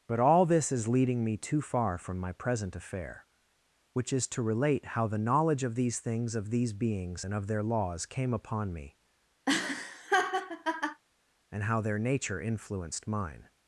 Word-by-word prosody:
But 115 -1 -1
all 160 +9 +9
this 165 -6 +4
is 120 -4 0
leading 125 0 +3
me 110 -1 0
too 150 +6 0
far 115 -10 0
from 95 -1 -7
my 90 0 -5
present 105 -3 -2
affair, 90 - -9 0.7
which 125 +1 -2
is 130 -3 +3
to 125 - -2
relate 120 +5 +2
how 115 -1 0
the 110 0 -3
knowledge 140 +4 +3
of 115 -3 -2
these 120 -2 +1
things 115 0 -2
of 110 -1 -4
these 120 -1 +1
beings 95 -5 -3
and 95 +2 -5
of 105 -1 -3
their 105 -1 -1
laws 105 -6 -1
came 130 -2 -2
upon 105 -2 -4
me, 70 -4 -13 2.5
and 105 +1 -4
how 115 +1 +2
their 105 -1 -1
nature 115 -5 0
influenced 105 -6 -5
mine. 100 - -5
115 Hz, 165 wpm, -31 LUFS, 105-125 Hz, 2.5 s, all